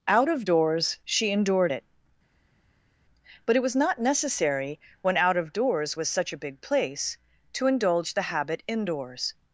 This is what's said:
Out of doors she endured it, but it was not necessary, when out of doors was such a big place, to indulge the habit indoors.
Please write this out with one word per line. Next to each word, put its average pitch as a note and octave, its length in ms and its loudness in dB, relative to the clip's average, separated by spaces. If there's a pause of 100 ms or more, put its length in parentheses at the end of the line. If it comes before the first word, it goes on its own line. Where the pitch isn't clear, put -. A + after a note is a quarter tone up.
Out A#3 220 4
of C4+ 180 -2
doors E3 580 2
she - 260 -2
endured F#3+ 440 2
it, C3 120 -4 (1600)
but A#3 80 2
it B3+ 80 4
was B3 140 -2
not D4 240 0
necessary, D#3 800 -2 (200)
when F#3 160 0
out F3+ 200 4
of D#3+ 160 -2
doors G3 440 0
was - 140 2
such - 240 -2
a D3 80 -12
big C#3 220 -10
place, D#3 560 -2 (340)
to - 140 -2
indulge G3 480 2
the F#3 180 -4
habit D#3 340 -4
indoors. D#3+ 680 -6 (200)